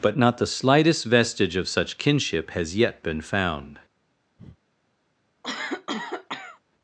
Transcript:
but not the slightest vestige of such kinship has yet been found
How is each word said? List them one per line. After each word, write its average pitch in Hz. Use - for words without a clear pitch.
but 104
not 120
the 107
slightest 156
vestige 113
of 90
such -
kinship 139
has 85
yet 110
been 80
found 78